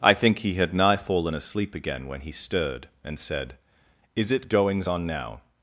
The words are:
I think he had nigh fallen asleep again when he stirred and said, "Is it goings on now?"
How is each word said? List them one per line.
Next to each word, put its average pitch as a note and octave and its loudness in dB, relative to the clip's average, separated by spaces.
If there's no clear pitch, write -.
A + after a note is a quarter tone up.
I A2+ 8
think G#2+ 4
he F#2+ -2
had F2+ 2
nigh G2 4
fallen E2+ -2
asleep G2 -6
again C#2 -8
when C#2 -10
he D2 -10
stirred C#2+ -4
and D2+ -8
said, C2+ -6
"Is A2 0
it - 0
goings G2 2
on F2 -2
now?" C2 -8